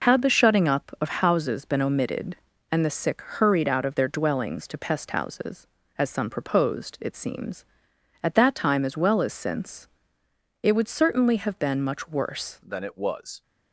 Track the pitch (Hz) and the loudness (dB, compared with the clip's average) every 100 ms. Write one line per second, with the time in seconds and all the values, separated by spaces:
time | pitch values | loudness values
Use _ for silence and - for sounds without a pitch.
0 | - 254 262 - 226 208 165 139 - - | 6 4 4 4 6 6 4 2 -2 -6
1 | 156 - 180 170 143 123 - 139 139 139 | -4 2 2 2 0 -4 -2 0 2 0
2 | 127 - - 180 _ _ _ 165 156 - | 0 -2 -6 -10 _ _ _ 0 0 -2
3 | 165 - - - 214 185 143 131 135 139 | -4 -4 -12 2 4 4 2 0 0 0
4 | 131 151 151 139 104 80 - 156 - 151 | 0 0 0 0 -2 -6 -8 -12 -4 -4
5 | - - - - - - _ _ _ - | -2 -4 -4 -8 -10 -10 _ _ _ -4
6 | 143 - 113 - - 202 131 - - - | -4 -2 -4 -6 0 2 2 -2 -10 -10
7 | - - - - - - _ _ _ _ | -10 -8 -8 -6 -8 -10 _ _ _ _
8 | _ _ 165 220 254 - 156 139 135 156 | _ _ 0 4 4 2 0 0 0 0
9 | 180 214 127 - 98 90 92 - - _ | 2 2 0 -2 -4 -4 -8 -14 -20 _
10 | _ _ _ _ _ _ 208 214 226 - | _ _ _ _ _ _ 0 2 0 2
11 | 320 254 240 226 208 190 143 135 135 139 | 2 4 2 2 -2 -2 -2 0 -2 -4
12 | - 151 - - - - - 95 101 - | -4 -4 -4 -6 -12 -14 -10 -8 -8 -4
13 | 98 76 - - _ _ _ | -4 -4 -10 -18 _ _ _